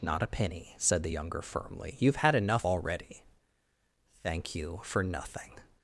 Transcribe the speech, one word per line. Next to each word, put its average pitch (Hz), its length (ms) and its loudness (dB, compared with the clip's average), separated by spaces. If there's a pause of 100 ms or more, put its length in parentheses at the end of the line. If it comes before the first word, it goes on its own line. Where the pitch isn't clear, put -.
'Not 82 220 0
a 113 40 0
penny,' - 500 -4
said - 260 2
the 82 80 -2
younger 78 320 -4
firmly. - 580 -8
'You've 135 180 6
had 151 180 4
enough 101 340 4
already.' 90 580 0 (1000)
'Thank 82 320 -4
you 82 280 -6
for - 200 0
nothing. - 480 -4 (320)